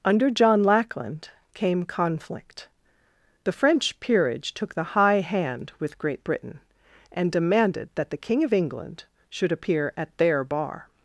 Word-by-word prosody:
Under 215 +8 +4
John 225 -3 +6
Lackland 205 -7 +1 0.2
came 180 -4 -1
conflict. 170 -4 -5 0.8
The - - 0
French 285 0 +2
peerage 225 -6 0
took 215 - -7
the 160 0 -5
high 200 -1 +5
hand 170 - -4
with 150 -1 -6
Great 150 -4 -4
Britain, - - -6 0.5
and 175 -1 -1
demanded 185 +1 +2
that 155 -3 -3
the 145 - -6
king 235 - 0
of 295 - -2
England 170 -2 -2 0.2
should 185 -3 -1
appear 155 -3 -2
at 160 0 -8
their 160 -5 +3
bar. 145 +2 -6
180 Hz, 145 wpm, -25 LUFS, 160-215 Hz, 0.8 s, John